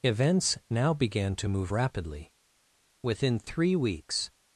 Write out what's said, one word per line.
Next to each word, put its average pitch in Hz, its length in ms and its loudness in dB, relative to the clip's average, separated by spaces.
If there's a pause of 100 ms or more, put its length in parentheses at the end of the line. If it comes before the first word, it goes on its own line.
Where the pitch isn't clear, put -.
Events 135 540 2 (100)
now 131 280 2
began 104 400 0
to 104 140 -2
move 98 260 -2
rapidly. 87 640 -4 (680)
Within 120 380 0
three 175 360 0
weeks 110 560 -2 (240)